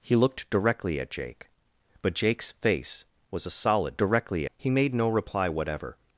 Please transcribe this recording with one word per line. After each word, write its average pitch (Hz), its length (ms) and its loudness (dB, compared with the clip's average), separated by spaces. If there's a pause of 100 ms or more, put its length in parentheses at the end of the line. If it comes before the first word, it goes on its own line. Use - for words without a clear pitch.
He 120 120 2
looked 123 340 2
directly 98 500 0
at 65 120 -8
Jake, - 360 -12 (540)
but 92 140 0
Jake's - 360 0
face - 540 -2 (240)
was 90 160 -4
a 90 60 -4
solid 98 480 2
directly. 98 580 0
He - 140 -4
made 135 240 0
no 117 160 0
reply 101 400 0
whatever. 76 480 -4 (200)